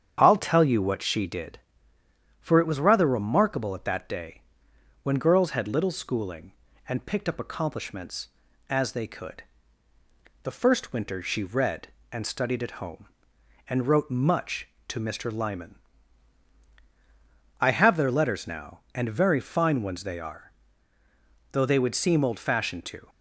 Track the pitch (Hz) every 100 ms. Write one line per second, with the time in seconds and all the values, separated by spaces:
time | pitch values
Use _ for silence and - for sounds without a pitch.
0 | _ - 139 202 - 165 156 113 95 95
1 | - 113 92 90 80 - _ _ _ _
2 | _ _ _ _ - 165 160 139 165 220
3 | 156 120 104 147 208 131 107 95 - 92
4 | - 95 82 - _ _ _ _ _ _
5 | 139 139 156 185 175 127 107 131 185 160
6 | - 120 98 82 92 _ _ _ - 127
7 | - 202 175 - 98 - 156 117 - 98
8 | 87 - - _ _ _ _ 135 127 123
9 | 107 - 82 - - _ _ _ _ _
10 | _ _ _ _ 135 - 247 254 - 120
11 | 104 92 - - 95 117 123 80 - _
12 | _ 120 104 - 123 123 120 - 90 80
13 | - _ _ _ _ _ - 127 123 151
14 | 147 127 143 170 - - - _ - -
15 | 110 - 120 110 107 95 82 - _ _
16 | _ _ _ _ _ _ _ _ _ _
17 | _ _ _ _ _ _ 127 - 214 165
18 | 139 131 143 95 - 80 73 - _ -
19 | 120 107 190 143 - - 165 139 98 90
20 | 101 85 80 - - _ _ _ _ _
21 | _ _ _ _ _ 139 131 139 123 110
22 | 180 160 131 107 - 117 - 87 - 87
23 | - _